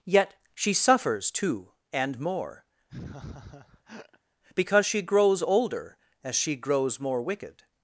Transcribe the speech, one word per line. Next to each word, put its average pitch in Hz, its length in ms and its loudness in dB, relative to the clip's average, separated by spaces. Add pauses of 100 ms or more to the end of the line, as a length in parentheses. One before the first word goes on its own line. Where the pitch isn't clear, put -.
Yet 190 280 4 (200)
she - 200 0
suffers, 139 580 2
too, 107 400 -4 (220)
and 135 260 -4
more, 147 460 -8 (1900)
because 196 320 4
she 214 160 -2
grows 196 420 4
older 160 540 0 (260)
as 127 120 -6
she 151 200 -2
grows 135 460 -2
more 131 200 -2
wicked." 131 440 -8 (180)